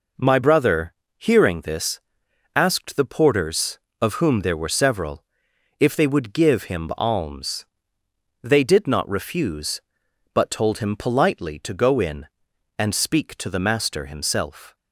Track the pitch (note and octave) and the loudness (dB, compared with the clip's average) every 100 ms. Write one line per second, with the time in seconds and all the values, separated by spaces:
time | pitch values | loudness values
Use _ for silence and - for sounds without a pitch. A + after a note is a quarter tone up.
0 | _ - B2+ C3 B2+ D#3+ B2 E2 D#2+ _ | _ -2 2 4 4 4 4 0 -4 _
1 | _ _ - A3+ C3+ E2+ - D#2+ - - | _ _ 4 6 4 2 -6 -6 -6 -8
2 | _ _ _ _ _ C#3 F3+ - - - | _ _ _ _ _ 0 2 0 -4 -4
3 | C3 - D#3 G#2 D#2+ D#2+ - - _ _ | -4 2 2 2 -2 -4 -6 -10 _ _
4 | A2 - E3+ A#2 F#2 D#2+ D#2+ - C#3 G#2 | -4 0 2 2 0 -2 -4 0 0 0
5 | D#2 C#2+ _ _ _ _ _ _ D3 - | -6 -8 _ _ _ _ _ _ 0 2
6 | D3 C#3+ A2+ - D#3+ A2+ - F2+ E2 - | 2 0 -2 2 2 2 -2 -6 -6 -4
7 | A2+ G#2+ D#2 C#2 C2+ - - _ _ _ | -2 -2 -4 -10 -10 -12 -14 _ _ _
8 | _ _ _ _ A#2+ C#3+ B2+ F#3+ - A2 | _ _ _ _ 2 2 6 2 4 -2
9 | - F#2+ - F3 A#2+ D2+ - - _ _ | 0 -6 -4 -4 -4 -6 -8 -10 _ _
10 | _ _ _ - - - A2 G#2 G#2 G#2 | _ _ _ -2 0 0 -2 0 -4 -4
11 | B2 B2 F3+ - E2+ D2+ - F2+ A#2+ C#3 | -2 2 0 0 -10 -10 -12 0 2 2
12 | E2+ D2 D2 _ _ _ _ - G#2+ - | -2 -6 -14 _ _ _ _ -4 -2 -2
13 | - D#3+ - - - F#2 G2 A2 - D#2 | -2 -2 -2 -12 -6 -2 0 -2 -4 -8
14 | C#2 D2+ - G#2+ D#2 - - _ _ | -10 -8 -4 -4 -6 -10 -20 _ _